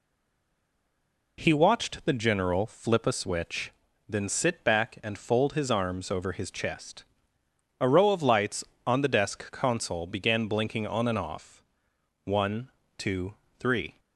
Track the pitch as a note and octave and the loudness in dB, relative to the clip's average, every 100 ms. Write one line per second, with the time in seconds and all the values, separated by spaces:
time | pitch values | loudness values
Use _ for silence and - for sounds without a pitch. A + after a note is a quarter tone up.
0 | _ _ _ _ _ _ _ _ _ _ | _ _ _ _ _ _ _ _ _ _
1 | _ _ _ - E3 D3+ F3 A3+ - - | _ _ _ 0 2 6 6 4 -2 -4
2 | - C3 A2+ G2+ F#2 F2+ A2+ - - A2+ | -2 0 2 2 2 0 -2 -6 0 2
3 | - - G2+ E2+ E2+ - - _ _ _ | 2 -4 -4 -4 -4 -8 -10 _ _ _
4 | - G#2 G2 - E3+ - - A2 A2+ - | -6 -4 -2 0 -2 0 2 2 0 -8
5 | G#2+ G#2 - A#2+ C#3 D#3 C3 G#2+ F#2 F#2 | -10 -10 0 2 2 -2 0 0 0 -4
6 | - F#2 F#2 F2+ F#2 - F#2+ D#2 - - | -4 -4 -4 -6 -8 -6 -6 -6 -14 -18
7 | - _ _ _ _ _ _ _ B2+ D3+ | -20 _ _ _ _ _ _ _ 4 6
8 | G#3 F#3+ C#3 A2 G#2 - - _ - C3 | 4 2 4 4 2 -6 -12 _ -2 0
9 | C#3+ A#2 G2+ - - - C3+ A#2 - F2 | 2 2 0 -6 -14 -2 -2 0 -4 -6
10 | F2 G2 A2+ A2+ A2 G#2+ A2 A2+ G#2 G#2 | -6 -2 0 0 0 -2 -2 -4 -4 -2
11 | A#2+ G#2+ D#2+ - - - _ _ _ _ | -2 -2 -4 -10 -14 -20 _ _ _ _
12 | _ _ - G2+ G2 G#2+ C3 _ _ - | _ _ -2 0 0 -4 -10 _ _ -8
13 | A2 F#2+ F#2 - _ _ B2 A#2+ D#2+ _ | -4 -4 -6 -12 _ _ -4 -2 -4 _
14 | _ | _